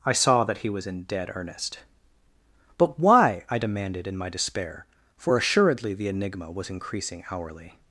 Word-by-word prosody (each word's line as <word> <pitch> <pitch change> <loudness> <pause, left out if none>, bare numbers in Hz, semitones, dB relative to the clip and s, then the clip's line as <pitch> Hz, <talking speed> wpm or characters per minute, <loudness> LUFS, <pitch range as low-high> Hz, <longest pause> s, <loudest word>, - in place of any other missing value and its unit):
I 130 - +3
saw 125 -2 +6
that 110 -2 -3
he 115 - -4
was 100 -2 -6
in 90 -2 -8
dead 95 -1 -6
earnest. 85 -2 -7 1.0
"But 175 -2 +3
why?" 225 +8 +7
I 120 - 0
demanded 100 -5 -5
in 95 -1 -7
my 90 -1 -6
despair, 90 +1 -5 0.3
for 125 - +2
assuredly 125 - +3
the 105 +2 -5
enigma 95 -3 -6
was 90 +2 -9
increasing 95 -1 -8
hourly. 85 -2 -11
95 Hz, 165 wpm, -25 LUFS, 90-115 Hz, 1.0 s, why